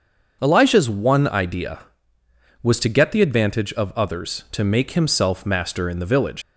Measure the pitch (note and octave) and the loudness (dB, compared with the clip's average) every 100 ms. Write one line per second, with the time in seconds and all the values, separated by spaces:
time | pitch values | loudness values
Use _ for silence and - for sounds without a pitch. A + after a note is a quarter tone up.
0 | _ _ _ _ C3+ F3+ C4+ A3+ B2 G2+ | _ _ _ _ 2 4 6 4 2 0
1 | A2+ C#3 C#3+ G2+ F2+ F2+ E2+ D#2+ - _ | 2 4 2 0 -2 -4 -8 -10 -18 _
2 | _ _ _ _ _ _ A#2+ A#2 A2+ A2 | _ _ _ _ _ _ 0 0 0 2
3 | D3+ G#3+ F3+ A2+ G#2 A#2 G#2 - G2 A2+ | 2 2 2 2 0 -2 -4 -4 -6 -2
4 | G2+ F2 E2+ - - - G2+ A2 C3+ F3+ | -4 -4 -8 -12 -10 -4 0 0 0 -2
5 | D#3 - F#2+ F#2 G2+ F#2 F2 - F2 F2 | -2 0 0 -2 -2 -2 -4 -4 -4 -4
6 | F2 C3+ F#2 - - | 0 0 0 -6 -16